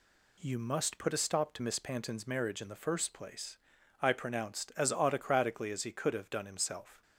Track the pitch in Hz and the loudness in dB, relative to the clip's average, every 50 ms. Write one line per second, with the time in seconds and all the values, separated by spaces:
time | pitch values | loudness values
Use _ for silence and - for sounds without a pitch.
0 | _ _ _ _ _ _ _ - - 139 127 117 117 117 139 165 - - - _ | _ _ _ _ _ _ _ -8 -4 -2 -2 -2 0 0 0 2 2 0 -2 _
1 | - 160 151 147 - - - 156 151 151 _ - 123 117 - - - - 131 120 | 0 0 2 2 2 4 4 4 4 2 _ -4 -2 -2 -2 -2 -4 -2 -4 -4
2 | 113 - 117 110 107 127 131 131 123 107 98 - 113 98 107 - - 156 165 165 | -2 -4 -6 -6 -4 -2 0 0 0 0 -2 -4 -8 -8 -10 -2 0 0 2 2
3 | - - - - 104 - - - - - - _ _ _ _ _ _ _ _ _ | 0 -4 -4 -8 -12 -12 -10 -10 -10 -10 -12 _ _ _ _ _ _ _ _ _
4 | - 131 127 - - 123 120 117 110 104 101 - - - - - 147 123 127 - | 4 4 4 4 0 -2 -2 -2 -2 -2 -6 -8 -8 -8 -2 0 2 2 4 4
5 | 156 139 143 135 - - 139 131 120 117 110 - 113 104 104 98 - 120 - - | 4 4 4 2 2 4 4 6 6 4 0 -2 -4 -4 -4 -4 -6 -6 -6 0
6 | - 151 120 104 95 - - 107 101 98 98 92 - - 101 90 - - - - | 0 0 0 0 -4 -4 -4 -4 -4 -6 -4 -4 -4 -2 -4 -10 -12 -16 -20 -20
7 | _ _ _ | _ _ _